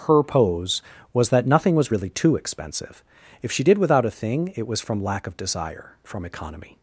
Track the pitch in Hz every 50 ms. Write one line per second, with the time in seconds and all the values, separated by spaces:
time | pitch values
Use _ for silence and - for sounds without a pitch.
0 | - - 156 151 139 - - 139 117 92 87 85 90 95 - - _ - - -
1 | - _ _ 123 120 - 131 123 120 131 143 160 - 196 165 156 139 - 113 98
2 | 95 92 _ - - 165 131 - _ - - - 76 73 - - - - - -
3 | _ _ _ _ _ - - _ - 113 - - 131 156 196 202 190 147 151 135
4 | 120 110 - - - 110 120 151 175 180 - - 110 120 110 - - - 113 104
5 | 98 101 98 98 - 101 90 - 95 90 - 90 82 80 82 87 - - _ _
6 | _ - - 101 87 87 - - 82 80 78 78 73 - - _